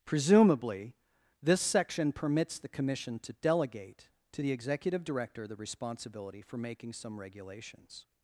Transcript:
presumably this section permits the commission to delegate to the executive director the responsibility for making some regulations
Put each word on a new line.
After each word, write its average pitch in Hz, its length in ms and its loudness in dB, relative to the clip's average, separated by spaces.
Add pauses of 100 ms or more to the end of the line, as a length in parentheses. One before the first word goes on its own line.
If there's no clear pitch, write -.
presumably 135 880 6 (460)
this 170 200 4
section 170 500 2
permits 156 480 -2
the - 80 -14
commission 135 520 -4
to - 140 -14
delegate 117 760 -2 (220)
to 151 120 -6
the 139 100 0
executive 147 520 -2
director 120 440 -6
the 107 80 -10
responsibility 107 880 -10
for - 160 -12
making 117 360 -8
some 107 260 -12
regulations 98 840 -16 (180)